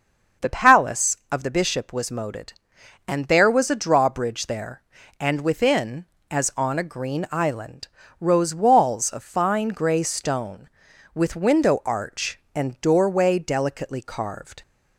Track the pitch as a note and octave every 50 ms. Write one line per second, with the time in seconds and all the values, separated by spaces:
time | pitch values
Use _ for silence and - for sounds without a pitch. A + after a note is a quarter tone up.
0 | _ _ _ _ _ _ _ _ - - - - - B3+ C4 G#3 C3+ A#2 A2+ -
1 | - - - _ _ _ C#3+ C3+ C3 C3 B2+ F3 F3+ - - C3 A2+ - - B2
2 | A#2+ - A#2+ A#2 A2 G#2+ G#2 G#2 G#2+ - - _ _ _ _ _ - - - _
3 | _ - C#3 C#3+ C#3 C#3 D#3+ E3+ F#3+ A3 A3+ C4 C4 - C#4+ A3 - E3 D#3+ C#3
4 | C3 C3+ C3 B2+ B2 A#2 A#2 - - - A#2 A2 G#2 A#2 B2 - _ _ _ -
5 | - _ _ _ D3 C#3+ D3 C#3+ C#3+ E3 D#3 - A#3+ C4 C#4+ E3+ A#2+ A2 A#2+ D#3
6 | F3 _ _ _ _ _ - C#3+ C#3 - _ - C3+ C3 C3+ D#3+ F3 D#3+ - B2+
7 | C3 C3 C#3 D#3+ F#3 - - D#3+ E3+ D#3 B2 A2 G#2+ A2+ B2+ C3+ - _ _ _
8 | - - _ _ E3+ E3+ F3 F3 E3+ D#3+ D#3+ E3 G3 A#3+ C4 A#3+ D#3 B2+ A2+ G#2+
9 | - - - A#2 - - - F#3 F3 F#3+ G#3 G#3+ G#3+ A3+ G3+ - D#3 D#3+ D#3+ E3
10 | E3 - - - - D3+ C3+ B2+ A#2 G2 F#2+ E2+ - _ _ _ _ _ _ _
11 | _ _ _ D#3 E3+ E3 - E3 F3 A#3 C#4+ D#4+ C#4+ G3+ C#3+ - _ - A#2 G#2
12 | F#2 - _ - - - - _ _ _ _ D3 C#3 C3+ B2 _ - D#3 D#3+ F3
13 | F#3+ G3 F3+ F#3 F#3 F#3 F#3 F3+ D#3+ - C#3 C3+ C#3 C#3 _ - - - C3 B2+
14 | - - - - A2 G#2 - - - - - - - _ _ _ _ _ _